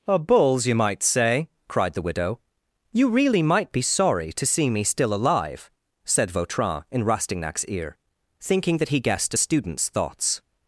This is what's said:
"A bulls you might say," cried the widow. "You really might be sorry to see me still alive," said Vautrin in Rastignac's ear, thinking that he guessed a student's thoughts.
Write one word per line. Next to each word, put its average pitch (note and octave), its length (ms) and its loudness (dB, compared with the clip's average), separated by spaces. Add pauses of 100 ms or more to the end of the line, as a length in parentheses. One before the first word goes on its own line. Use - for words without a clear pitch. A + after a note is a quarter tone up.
"A G3 100 4
bulls D3 480 4
you A#2+ 100 2
might G#2 280 0
say," B2 460 2 (180)
cried F#2 260 -2
the F#2 80 -4
widow. F2 380 -4 (520)
"You B3+ 180 2
really A#3 340 2
might E3+ 280 0
be B2+ 100 -2
sorry G2 520 0
to - 120 -6
see C#3 240 2
me G#2+ 140 0
still A2 300 0
alive," G2+ 560 -2 (340)
said G#2 280 0
Vautrin F2 600 -2
in B2 120 -2
Rastignac's G2 640 -2
ear, E2 320 -8 (420)
thinking F3+ 380 0
that D#3 120 -2
he C#3+ 100 0
guessed A2 340 -2
a A2+ 40 -2
student's G#2+ 540 -2
thoughts. - 520 -4 (260)